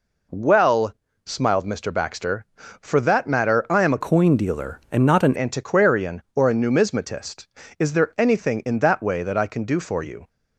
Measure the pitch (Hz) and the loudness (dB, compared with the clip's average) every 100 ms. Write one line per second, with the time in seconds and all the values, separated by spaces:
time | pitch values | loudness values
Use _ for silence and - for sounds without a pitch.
0 | _ _ _ 98 120 208 160 117 110 _ | _ _ _ -6 2 4 4 2 -2 _
1 | _ _ - - 123 98 92 98 104 90 | _ _ -16 -2 0 0 -2 -6 -4 -4
2 | 80 - 90 104 - _ - - - 147 | -6 -6 -6 -6 -10 _ -20 -20 -2 0
3 | 123 226 - 135 110 113 - 190 180 123 | 2 0 0 0 2 0 2 2 2 0
4 | - 165 180 127 95 76 67 - _ 117 | 0 2 4 2 0 -4 -8 -12 _ 0
5 | 131 175 151 - 127 - - 180 202 113 | 4 4 2 0 -4 -6 -2 2 2 2
6 | 90 87 _ - 131 113 120 135 208 113 | -2 -8 _ 0 0 2 0 0 0 -2
7 | 85 71 - - - - - _ 151 160 | -6 -10 -12 -18 -20 -20 -20 _ -2 0
8 | 165 - 240 220 147 110 123 117 151 - | 0 0 0 2 0 -2 -2 0 2 0
9 | 104 87 87 98 104 123 107 160 - 90 | -2 -2 -2 -2 -2 -6 -4 -4 -4 -6
10 | 78 58 - _ _ | -6 -14 -18 _ _